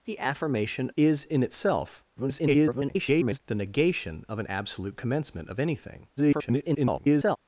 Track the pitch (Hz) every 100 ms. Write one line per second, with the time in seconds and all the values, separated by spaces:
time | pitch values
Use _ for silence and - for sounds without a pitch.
0 | - - 127 147 160 120 107 - 127 -
1 | 151 147 - 147 120 - 202 113 - -
2 | _ - 135 135 151 143 151 127 139 196
3 | - 151 123 139 - 110 98 113 170 175
4 | - 80 - 107 101 95 101 - 98 -
5 | 117 139 147 87 76 104 156 143 - -
6 | - - 147 147 - 127 170 147 131 76
7 | 143 147 165 160